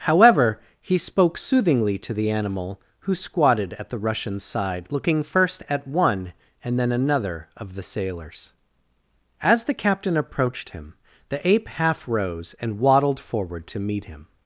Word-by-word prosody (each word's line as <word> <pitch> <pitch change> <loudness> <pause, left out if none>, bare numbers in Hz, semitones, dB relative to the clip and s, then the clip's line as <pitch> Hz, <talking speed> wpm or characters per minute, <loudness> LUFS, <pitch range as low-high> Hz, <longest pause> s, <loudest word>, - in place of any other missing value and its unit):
However, 155 - +7 0.2
he 185 - +1
spoke 175 0 +2
soothingly 130 - +2
to - - -6
the 110 0 -1
animal 100 -3 -4 0.2
who 195 - -1
squatted 140 - +2
at 105 - -11
the 120 - -5
Russian's 105 -2 -3
side 90 -3 -4
looking 155 +2 0
first 185 +4 +1
at 145 -1 -3
one 105 - 0 0.3
and 120 +1 -1
then 125 0 +1
another 120 - -1
of 95 -4 -12
the 95 - -8
sailors. 90 -5 -7 0.9
As 230 +7 +4
the 290 - -1
captain 195 -4 0
approached 130 -4 -2
him 80 -3 -15 0.3
the 145 +5 -4
ape 215 +4 +4
half 160 -3 -1
rose 95 -8 -3
and 110 -3 -5
waddled 135 +1 +4
forward 85 -7 -6
to 110 - -6
meet 105 0 -4
him. 80 -4 -17
120 Hz, 160 wpm, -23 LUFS, 100-160 Hz, 0.9 s, However